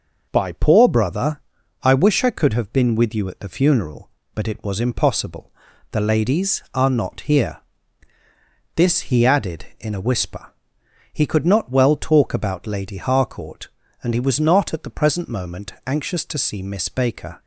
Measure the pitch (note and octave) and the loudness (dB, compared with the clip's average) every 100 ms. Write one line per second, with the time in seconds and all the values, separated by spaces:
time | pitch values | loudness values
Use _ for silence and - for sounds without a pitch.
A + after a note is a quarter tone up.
0 | _ _ _ A2+ F#2+ F2 - F#3 A#3+ B2 | _ _ _ -2 -2 0 6 6 6 4
1 | F#2+ G2 C3+ D3+ _ _ _ _ C3 C3+ | 0 0 -4 -4 _ _ _ _ 2 4
2 | G3 - B3+ - C#3+ A2 G#2 C3+ B2 A2 | 4 2 -2 0 0 0 -2 0 2 2
3 | A#2 G#2+ F#2+ - G2 - C#3+ C3 D#2 C#2+ | 0 0 -6 -8 -14 0 2 2 0 -10
4 | - _ _ - G#2 G#2 G#2 G2 A#2+ - | -18 _ _ -6 -6 -6 -6 -2 -4 2
5 | D3 - F2+ D#2+ _ _ _ _ _ A2 | 0 0 -8 -12 _ _ _ _ _ -2
6 | G#2 A2 A2 D#3 F#3+ - - C3 C3+ B2 | 0 0 0 0 -2 -6 -6 -2 0 0
7 | F#2+ - - D3 F2+ C#2+ _ _ _ _ | -4 -6 0 2 2 -6 _ _ _ _
8 | _ _ _ _ _ _ _ - F3+ - | _ _ _ _ _ _ _ 0 0 0
9 | - B2 A#2+ C#3+ G#2 E2 - - G#2+ G2+ | 0 2 4 2 -2 -10 -14 -10 -6 -4
10 | G#2 B2 - - - _ _ _ _ _ | -2 -2 -4 -10 -14 _ _ _ _ _
11 | _ - D3 D#3 D3+ G#3+ - C3 C3 D3+ | _ -2 0 2 2 0 2 2 4 2
12 | - D#3 C3+ G#2+ G2+ F#2 - G2+ G2 G2 | 4 4 4 -2 -2 -4 -6 -6 -6 -6
13 | - C3+ B2+ - D#2+ - - _ _ _ | 0 0 0 -6 -12 -12 -20 _ _ _
14 | A#2+ A#2 C3 C3 D#3 F#3 - - B2+ - | -4 -2 -2 0 2 2 0 -6 -8 0
15 | D3+ F3 - G#2 F2 F2+ G2+ - - C#3+ | 0 0 -6 -6 -6 -8 -12 -12 -4 -4
16 | - F3 - C#3+ - G2+ F#2+ G2 - - | -4 -8 -6 -6 -6 -6 -6 -6 -6 -2
17 | B2 - E2 E2 | -4 -4 -14 -14